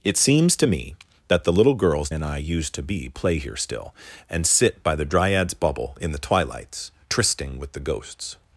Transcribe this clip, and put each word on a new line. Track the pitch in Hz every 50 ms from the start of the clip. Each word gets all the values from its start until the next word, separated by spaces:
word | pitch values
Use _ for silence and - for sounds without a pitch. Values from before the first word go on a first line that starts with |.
| _
"It | 101 101
seems | - - - 139 156 165 175 -
to | - 160
me | 131 90 67 57 64 - _ - _ _ _ _
that | _ 90 87 -
the | -
little | 87 95 110 139 139
girls | 101 95 87 76 76 76 76
And | 80 78 78
I | 76 73 71
used | 73 80 85 82 78 - -
to | -
be | 69 80 101 82 65 64
play | - - - 95 85 80
here | 71 57 53
still, | - - - - - - - _ - - - - - _ _
and | - 85 82
sit | - - - 123 107 - -
by | _ 85 78
the | 76 76
Dryad's | 73 90 87 90 98 98 95 92 90 -
Bubble | - 85 78 69 65 60 62 - -
in | - 82
the | 76 69
twilights, | - - 101 92 80 60 57 58 50 _ - - - - _ _ _ _
trysting | - - 117 - - - 69 67 64 64
with | 71 69
the | - 71
ghosts. | 69 78 65 52 - - - _ - - - _ _ _ _